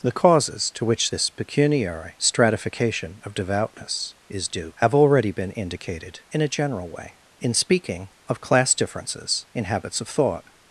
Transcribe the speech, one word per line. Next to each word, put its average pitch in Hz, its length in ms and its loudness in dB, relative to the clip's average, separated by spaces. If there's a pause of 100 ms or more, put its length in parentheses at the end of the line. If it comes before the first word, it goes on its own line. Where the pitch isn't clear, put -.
The 120 80 2
causes - 600 4
to - 140 -6
which 113 260 0
this - 200 -2
pecuniary 131 880 0
stratification 110 1040 0
of 104 100 -12
devoutness - 800 -4 (140)
is 95 180 -6
due 82 300 -8
have 117 180 2
already 139 380 4
been 95 180 -6
indicated 87 720 -8 (100)
in 156 100 -2
a 151 60 0
general 127 420 -4
way - 260 -14 (220)
in 120 160 -2
speaking 95 560 0 (200)
of 117 100 0
class 127 360 4
differences - 800 -4
in 117 100 -2
habits 95 340 -2
of 110 80 -8
thought. 101 380 0 (260)